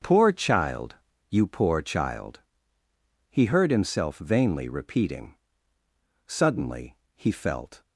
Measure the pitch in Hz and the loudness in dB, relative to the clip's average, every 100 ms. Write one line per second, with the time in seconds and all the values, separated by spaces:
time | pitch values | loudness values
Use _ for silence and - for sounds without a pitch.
0 | - 190 226 190 - 104 73 60 60 - | 4 4 4 2 2 2 2 -6 -10 -16
1 | _ _ _ 104 104 - 95 80 - 90 | _ _ _ 0 0 2 0 0 -2 -4
2 | 67 57 52 - _ _ _ _ _ _ | -4 -6 -14 -18 _ _ _ _ _ _
3 | _ _ _ - 110 170 180 117 92 - | _ _ _ 0 2 4 4 2 0 -2
4 | 80 - 78 113 127 73 62 69 - 127 | -4 -6 -2 2 2 -2 -4 -8 -4 -2
5 | 87 65 - _ _ _ _ _ _ _ | -2 -4 -12 _ _ _ _ _ _ _
6 | _ _ _ - 160 117 139 120 123 _ | _ _ _ 0 0 0 -6 -8 -12 _
7 | _ _ 113 - 90 64 60 - _ | _ _ -4 -2 -4 -6 -10 -20 _